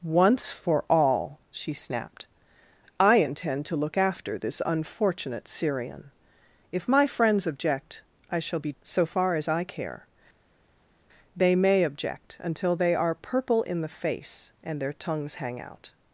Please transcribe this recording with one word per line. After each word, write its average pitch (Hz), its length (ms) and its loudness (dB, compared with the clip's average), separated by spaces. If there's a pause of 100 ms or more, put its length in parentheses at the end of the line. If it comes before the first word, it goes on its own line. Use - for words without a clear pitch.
"Once 180 480 4
for - 380 -2
all," 139 520 2 (100)
she - 220 -8
snapped, - 520 -8 (760)
"I 208 160 8
intend 147 480 0
to 170 120 -4
look 147 200 -2
after 180 420 -2
this - 260 -4
unfortunate 160 840 -4
Syrian! 139 640 -6 (580)
If 180 160 -4
my 277 180 6
friends 220 420 2
object, 143 580 -2 (260)
I 175 80 -2
shall 160 220 -4
be 147 100 -4 (100)
so - 240 0
far 185 300 0
as 151 140 -2
I 170 160 0
care, 90 420 -10 (1300)
they 180 220 4
may 190 260 4
object - 560 -4
until 175 380 -2
they 175 180 2
are 165 220 0
purple 247 480 0
in 170 160 -2
the 156 80 -4
face - 640 -6 (100)
and 156 180 -6
their 139 120 -2
tongues 151 500 -6
hang 123 180 -6
out. - 300 -16 (240)